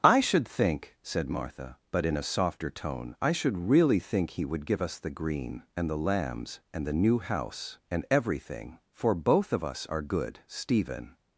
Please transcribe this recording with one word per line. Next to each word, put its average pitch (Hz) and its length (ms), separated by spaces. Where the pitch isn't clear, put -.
'I 208 180
should 165 260
think,' - 560
said 78 260
Martha, 65 480
but 82 160
in 76 100
a 71 60
softer 80 480
tone, 62 500
'I 147 120
should 98 360
really 139 300
think 90 320
He 90 120
would 73 220
give 95 160
us 87 160
the 78 140
green, 69 500
and 87 100
the 78 100
lambs, 76 640
and 78 140
the 73 60
new 110 260
house, - 580
and 85 180
everything; 73 680
for 113 220
both 120 400
of 90 100
us 69 220
are 78 160
good, 71 460
Stephen.' 64 680